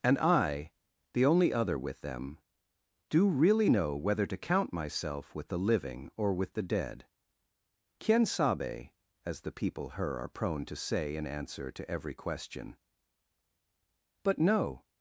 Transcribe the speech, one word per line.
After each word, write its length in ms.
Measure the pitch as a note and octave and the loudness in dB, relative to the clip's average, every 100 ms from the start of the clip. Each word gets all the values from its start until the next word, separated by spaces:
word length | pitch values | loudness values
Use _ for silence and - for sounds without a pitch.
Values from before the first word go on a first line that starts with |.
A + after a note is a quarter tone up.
And 140 | B2 C#3 | 4 4
I, 520 | E3 E3 E2+ C#2+ D2+ _ _ _ _ | 4 4 2 -2 -8 _ _ _ _
the 120 | B2 | 2
only 280 | C3 F3 E3+ | 4 6 4
other 240 | A#2 G2+ C#2+ | 2 0 0
with 260 | C2+ C2+ | -2 -6
them, 380 | C#2+ B1+ C2+ D2+ _ _ _ _ _ _ _ | -6 -6 -8 -10 _ _ _ _ _ _ _
do 180 | D#3 G3+ | 4 4
really 420 | C#3 E3+ A3 G#3 | 4 4 6 4
know 280 | A2 D2+ | 4 2
whether 320 | D2 F2 G#2 F#2+ | 0 0 2 0
to 100 | F#2+ | -2
count 360 | - F#3 - | 0 0 0
myself 600 | E2+ D2+ - D#2+ C#2+ - | -4 -4 -4 -4 -6 -6
with 140 | D#2 - | -10 -4
the 100 | F2+ | -2
living 520 | G2+ A2 C#2 B1+ C2+ - | 2 2 0 -8 -12 -4
or 160 | G#2 | -2
with 200 | F2+ F#2+ | 0 -2
the 80 | - | -4
dead. 420 | F#2 G#2 C2 A1 - _ _ _ _ _ _ _ _ _ | -2 -2 -2 -8 -18 _ _ _ _ _ _ _ _ _
'Quien 260 | - A3+ | 2 4
sabe?' 680 | A3+ - C#3+ E2 C2 A1+ B1+ _ _ _ | 2 2 0 0 -2 -6 -12 _ _ _
as 160 | - D#2+ | -8 -6
the 100 | - | -8
people 400 | - F#2+ - C2+ | -4 -4 -4 -8
her 280 | G2 E2 B1+ | -4 -4 -4
are 100 | B1+ | -8
prone 360 | - G#2 D2+ | -4 -4 -2
to 100 | C#2+ | -6
say 400 | D2+ - G2+ D2+ | -8 -4 -2 -2
in 120 | D#2 D2+ | -4 -6
answer 440 | D2 D2 - C2+ | -6 -8 -8 -10
to 180 | - - | -8 -6
every 260 | E2+ D2 | -6 -6
question. 600 | C2 F2 D2+ - - G#1+ A1+ _ _ _ _ _ _ _ _ _ _ _ _ _ _ | -8 -6 -6 -8 -12 -12 -16 _ _ _ _ _ _ _ _ _ _ _ _ _ _
But 160 | G3 - | -2 2
no! 440 | E3+ G#3+ F#2 B1+ _ _ | 2 2 0 -6 _ _